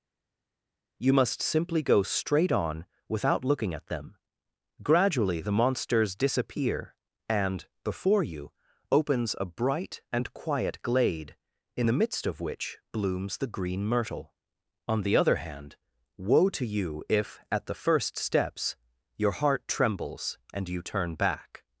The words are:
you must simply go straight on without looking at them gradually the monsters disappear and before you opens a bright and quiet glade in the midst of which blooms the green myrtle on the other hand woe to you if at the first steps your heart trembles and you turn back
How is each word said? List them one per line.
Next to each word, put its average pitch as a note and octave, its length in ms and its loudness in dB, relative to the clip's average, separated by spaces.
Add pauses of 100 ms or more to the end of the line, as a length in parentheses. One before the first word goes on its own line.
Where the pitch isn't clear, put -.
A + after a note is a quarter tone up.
(1000)
you C3 140 4
must C3+ 300 2
simply E3 400 -2
go A2+ 180 6
straight D3+ 500 0
on E2 360 -2 (200)
without C3+ 380 -2
looking A#2 300 0
at D2+ 100 -10
them D2 320 -8 (640)
gradually C3 600 2
the F#2 120 -2
monsters A2+ 640 2
disappear C3 800 -2 (320)
and F#2+ 400 0 (160)
before F#3+ 400 2
you D2 300 -8 (400)
opens C3 480 2
a G2+ 40 0
bright C3+ 580 -4 (100)
and B2 200 -2
quiet A#2+ 500 -2
glade G#2+ 520 0 (400)
in A#2+ 120 2
the A#2 120 4
midst E3+ 300 -2
of F2 140 -4
which - 360 -6 (140)
blooms F#2+ 460 -2
the C3 100 -4
green F#2+ 380 -2
myrtle A2+ 480 -2 (520)
on A2 160 0
the G2+ 140 2
other C#3+ 220 4
hand C#2+ 400 -10 (400)
woe C#3 320 4
to - 160 -4
you F#2 420 -2
if G#2+ 320 0 (100)
at G#2+ 180 -2
the G2 120 -6
first - 380 0
steps - 580 -2 (400)
your G#2 160 2
heart C#3+ 380 0
trembles F2+ 680 -2 (160)
and F#2+ 140 -4
you F2+ 140 -4
turn F2 340 -4
back - 480 -4 (160)